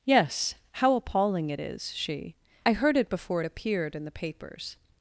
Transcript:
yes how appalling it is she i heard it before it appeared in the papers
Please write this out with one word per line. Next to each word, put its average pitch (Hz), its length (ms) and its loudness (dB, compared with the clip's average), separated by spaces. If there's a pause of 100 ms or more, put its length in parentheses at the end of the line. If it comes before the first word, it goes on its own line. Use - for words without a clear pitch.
yes 233 500 4 (160)
how 262 240 4
appalling 190 560 0
it 147 100 -6
is - 320 -8
she - 460 -8 (280)
i 233 60 -2
heard 254 240 2
it 262 140 2
before 180 320 -4
it 165 80 -2
appeared 175 480 -4
in 151 100 -8
the 151 60 -10
papers - 680 -10 (240)